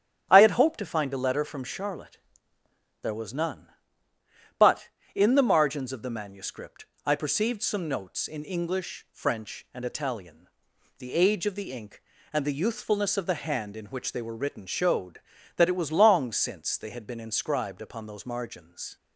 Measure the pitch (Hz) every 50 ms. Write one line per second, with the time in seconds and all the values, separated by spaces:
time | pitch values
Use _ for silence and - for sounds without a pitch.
0 | _ _ _ _ _ _ 175 196 220 214 170 - 285 320 - - 202 - - 160
1 | 147 135 131 131 127 127 127 143 147 - - 139 127 - - - 196 208 180 120
2 | 78 - - _ _ _ _ _ _ _ _ _ _ _ _ _ _ _ _ _
3 | - 113 107 110 110 98 117 143 160 156 113 78 87 _ _ _ _ _ _ _
4 | _ _ _ _ _ _ _ _ - _ _ _ 214 185 113 - - - _ _
5 | _ _ _ 196 202 220 254 277 254 226 180 156 151 143 - 147 131 113 131 113
6 | 110 127 117 113 104 101 98 98 - - - - 92 - _ - - _ _ _
7 | _ 143 143 - 156 139 - - 214 233 247 208 - - - 196 175 156 139 107
8 | 98 92 _ - - - 147 151 151 - 190 170 170 165 185 190 175 - - -
9 | _ _ _ - - 147 120 110 110 - - - - _ - 123 120 123 - -
10 | 147 135 120 104 90 85 78 80 - _ _ _ _ _ _ _ _ _ _ _
11 | 131 127 131 165 180 202 214 180 165 208 185 202 196 143 131 120 107 101 - -
12 | _ _ _ _ _ _ - 151 139 147 139 139 170 233 226 - - - 208 202
13 | 208 190 - 202 170 180 170 139 - 165 147 120 107 101 101 110 104 - 131 127
14 | - - - 127 113 113 113 113 131 143 _ 107 95 - - - 180 180 156 110
15 | 92 92 87 - _ _ _ - - - _ - 170 170 180 185 165 135 156 170
16 | 214 220 196 160 135 120 110 - - 127 101 82 - - - - - 107 - 123
17 | 107 110 120 117 113 113 - - - - 147 131 113 101 95 95 110 - - 117
18 | 110 107 104 101 - 127 120 123 120 117 - 98 85 82 85 - - - - _
19 | _ _ _